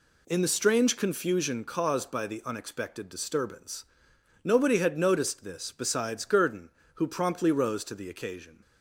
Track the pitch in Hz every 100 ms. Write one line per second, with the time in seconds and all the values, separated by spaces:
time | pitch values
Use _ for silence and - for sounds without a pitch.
0 | _ _ _ 175 175 - 208 226 247 -
1 | 196 156 175 180 143 117 107 175 170 135
2 | - 120 107 110 131 110 - - 104 -
3 | 98 - - 147 117 90 - - - _
4 | _ _ _ _ 170 240 277 208 175 151
5 | 185 175 135 - 101 85 - - 123 131
6 | 113 110 - 202 165 104 85 _ _ -
7 | 160 - 180 175 170 143 120 107 - 101
8 | 92 87 107 92 85 80 _ _